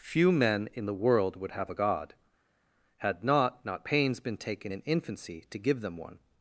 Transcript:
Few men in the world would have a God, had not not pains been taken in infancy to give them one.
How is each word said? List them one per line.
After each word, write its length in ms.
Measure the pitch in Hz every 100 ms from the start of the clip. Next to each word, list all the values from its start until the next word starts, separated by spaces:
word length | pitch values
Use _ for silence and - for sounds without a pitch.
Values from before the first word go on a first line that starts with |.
Few 300 | - 160 180
men 360 | 170 117 104 104
in 140 | - 104
the 80 |
world 400 | 98 117 117 95 90
would 140 | 95
have 180 | 98 95
a 60 |
God, 420 | 92 104 85 76 - _ _ _ _ _ _ _ _
had 260 | 101 87
not 420 | 113 143 127 - 104
not 220 | 90
pains 340 | - 147 135 120
been 180 | 123 101
taken 360 | - 101 101
in 100 | 95 -
infancy 580 | 165 - 101 - 82 -
to 80 | 107
give 240 | 113 135
them 160 | 104 85
one. 220 | 80 - _ _